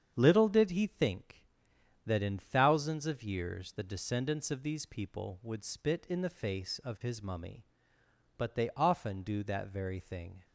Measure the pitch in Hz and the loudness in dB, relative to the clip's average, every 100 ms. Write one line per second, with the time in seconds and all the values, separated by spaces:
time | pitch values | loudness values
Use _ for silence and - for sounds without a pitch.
0 | _ - 131 190 220 214 208 180 208 _ | _ 6 8 8 6 4 4 0 -4 _
1 | 131 92 - - _ _ _ _ _ _ | 0 0 -12 -20 _ _ _ _ _ _
2 | - 107 101 98 - 131 139 156 147 156 | 0 0 2 -4 0 6 6 6 0 -4
3 | 156 143 107 95 87 92 92 - 95 95 | -4 -6 -4 -4 -4 -6 -10 -10 -8 -6
4 | - 123 131 151 - 139 147 156 - - | -4 -2 -2 -4 -4 -6 -4 -6 -8 -8
5 | 98 98 101 92 113 110 - - 147 170 | -6 -6 -8 -8 -8 -8 -8 -4 -2 -2
6 | - 180 180 - 104 95 92 - 131 107 | -4 -4 -4 -4 -4 -4 -6 -8 -8 -6
7 | 120 113 101 90 90 104 - _ _ _ | -6 -6 -6 -6 -8 -14 -20 _ _ _
8 | _ _ _ - 117 - 117 - 165 175 | _ _ _ -6 -4 0 -2 2 2 2
9 | 110 95 95 104 101 98 101 98 95 92 | -4 -6 -4 -4 -2 -4 -4 -4 -4 -6
10 | - 90 87 92 _ | -8 -10 -10 -14 _